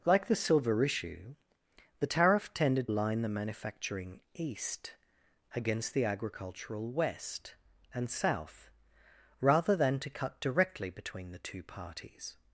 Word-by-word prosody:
Like 190 +3 +5
the 225 - +5
silver 130 - +4
issue, 95 -2 -2 0.6
the - - +1
tariff 185 +5 +5
tended 130 -6 +2
align 110 +1 0
the 115 - -1
manufacturing 105 -3 -5
East 155 - -5 0.6
against 115 -1 -1
the 135 - +3
agricultural 105 +1 -5
West 160 +4 -3 0.4
and 125 -1 -3
South - - -2 0.7
rather 160 +9 +6
than 135 -4 +3
to 145 - -6
cut 130 -1 -6
directly 145 - +2
between 90 0 -10
the 90 - -13
two 95 -2 -9
parties. - - -11
120 Hz, 125 wpm, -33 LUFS, 105-145 Hz, 0.7 s, rather